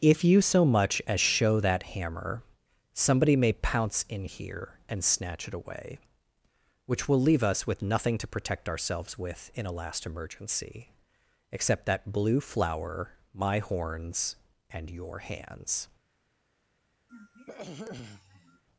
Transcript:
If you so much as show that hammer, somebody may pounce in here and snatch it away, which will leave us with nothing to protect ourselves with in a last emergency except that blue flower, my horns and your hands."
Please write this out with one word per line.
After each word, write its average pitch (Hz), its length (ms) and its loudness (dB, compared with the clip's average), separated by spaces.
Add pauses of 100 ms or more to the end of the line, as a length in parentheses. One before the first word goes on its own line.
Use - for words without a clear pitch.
If 151 220 8
you 180 180 8
so 180 240 4
much 110 420 4
as 98 140 0
show 110 400 4
that 92 240 2
hammer, 90 580 -6 (520)
somebody 143 420 6
may 120 160 6
pounce - 560 0
in 101 160 -6
here - 540 -10 (100)
and 98 160 -4
snatch - 420 -2
it - 60 -8
away, - 460 -10 (880)
which 127 200 -4
will 139 140 4
leave 139 240 4
us 98 220 0
with - 160 -2
nothing 110 340 0
to - 120 -6
protect - 420 -6
ourselves - 480 -6
with 90 360 -10
in 110 120 -6
a 90 60 -6
last 85 340 -8
emergency - 880 -8 (600)
except - 320 0
that 98 280 -2
blue 107 280 2
flower, 85 680 -2 (240)
my 98 240 0
horns 82 760 -4 (340)
and 82 200 -10
your 87 280 -10
hands." - 720 -8 (3000)